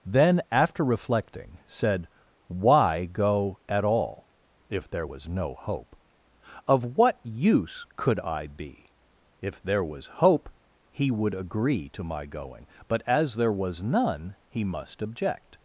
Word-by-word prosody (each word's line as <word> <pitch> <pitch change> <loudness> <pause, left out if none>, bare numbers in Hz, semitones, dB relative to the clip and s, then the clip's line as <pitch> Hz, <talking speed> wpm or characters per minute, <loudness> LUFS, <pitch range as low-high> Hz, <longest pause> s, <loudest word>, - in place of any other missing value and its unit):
Then, 150 - +6
after 165 +1 +4
reflecting, 120 -7 -2
said, 95 -7 -1 0.4
why 90 - +5
go 100 +1 0
at 100 0 0
all, 110 +2 0 0.4
if - - -5
there - - -4
was - - -12
no 90 +1 -4
hope? - - -8 0.7
Of 125 -1 +3
what 245 +2 +6
use 200 - +1
could 120 -6 +1
I 75 -2 -5
be? 70 -2 -14 0.5
If - - -7
there 100 +1 +1
was 75 -4 -10
hope, - - +4 0.4
he 140 -1 0
would 105 -4 0
agree 95 - -2
to 100 - -9
my 80 -3 -7
going, 70 - -12 0.2
but 115 0 0
as 135 +1 +2
there 115 -1 +2
was 95 -3 -4
none, 95 -2 -1
he 110 - -4
must 95 +2 -7
object. 110 +2 -4
105 Hz, 140 wpm, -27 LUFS, 90-125 Hz, 0.7 s, Then